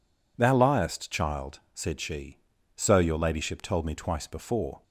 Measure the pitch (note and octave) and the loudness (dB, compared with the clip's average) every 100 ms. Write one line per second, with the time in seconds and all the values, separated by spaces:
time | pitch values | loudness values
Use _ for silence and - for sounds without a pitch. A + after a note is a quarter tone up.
0 | _ _ _ - B2 C3 B2+ C#3 E2 - | _ _ _ 2 4 6 6 4 0 -4
1 | - - D#2 D2 C2+ - _ - - D2+ | -8 -2 -2 -2 -8 -14 _ -8 -6 -4
2 | - D2+ C#2 - _ _ _ - - G2 | -6 -8 -10 -18 _ _ _ -6 4 6
3 | E2+ D#2 E2 D#2+ - E2 - F2+ D#2+ D#2+ | 6 2 0 -2 -6 -8 -2 -2 -2 -6
4 | - D#2+ - D#2+ - A#2+ C#2+ - _ | -6 -6 -6 -12 -4 -4 -4 -8 _